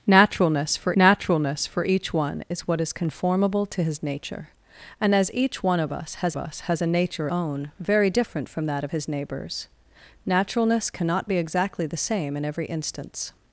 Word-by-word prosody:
Naturalness 185 -7 +6
for 180 - -1
naturalness 175 -7 +5
for 175 - -3
each 190 0 0
one 150 -3 -1
is 175 -1 -5
what 165 -1 0
is 160 - 0
conformable 185 +5 0
to 190 -2 -3
his 155 -2 -3
nature; 145 -1 -7 0.5
and 205 -1 +4
as 195 -1 +4
each 255 -2 -1
one 180 -2 +2
of 155 -2 -1
us 160 - -6
has 175 -5 -2
us 155 - -7
has 170 -1 -1
a - - +1
nature 170 -2 0
own 145 -5 -3
very 205 +2 +3
different 240 +3 -1
from 160 -1 -4
that 145 -1 -2
of 145 - -6
his 160 -2 -4
neighbors, 145 -2 -6 0.6
naturalness 225 +4 +2
cannot 175 +3 -2
be 195 - 0
exactly 175 +1 -1
the 160 +2 -7
same 155 -10 -1
in 145 - -4
every 150 +2 -4
instance. 160 -3 -5
175 Hz, 180 wpm, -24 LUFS, 155-190 Hz, 0.6 s, Naturalness